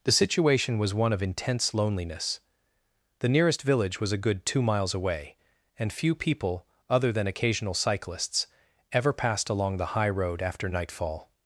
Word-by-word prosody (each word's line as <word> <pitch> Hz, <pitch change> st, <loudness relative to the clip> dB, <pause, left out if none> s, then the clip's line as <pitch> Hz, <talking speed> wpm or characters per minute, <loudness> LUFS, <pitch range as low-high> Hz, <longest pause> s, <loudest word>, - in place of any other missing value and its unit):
The -, -, +2 dB
situation 140 Hz, -, +5 dB
was 105 Hz, -1 st, 0 dB
one 115 Hz, 0 st, +3 dB
of 100 Hz, -, -2 dB
intense 105 Hz, +5 st, -1 dB
loneliness; 95 Hz, -7 st, -1 dB, 0.8 s
the 125 Hz, -, +1 dB
nearest 160 Hz, +4 st, +4 dB
village 115 Hz, -10 st, +1 dB
was 105 Hz, -2 st, 0 dB
a 105 Hz, -, 0 dB
good 100 Hz, -2 st, -2 dB
two 135 Hz, -, +2 dB
miles 100 Hz, -4 st, +1 dB
away, 90 Hz, -6 st, -4 dB, 0.4 s
and 110 Hz, -3 st, -3 dB
few 165 Hz, 0 st, +1 dB
people, 95 Hz, -, -2 dB, 0.2 s
other 125 Hz, -1 st, +4 dB
than 110 Hz, -3 st, -1 dB
occasional 100 Hz, -1 st, -1 dB
cyclists, -, -, 0 dB, 0.4 s
ever 140 Hz, +3 st, +3 dB
passed 110 Hz, -6 st, 0 dB
along 100 Hz, -3 st, -1 dB
the 90 Hz, -, -4 dB
high 110 Hz, -3 st, +2 dB
road 95 Hz, -3 st, -2 dB
after 95 Hz, +2 st, -3 dB
nightfall. 85 Hz, -3 st, -5 dB
105 Hz, 160 wpm, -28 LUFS, 95-125 Hz, 0.8 s, situation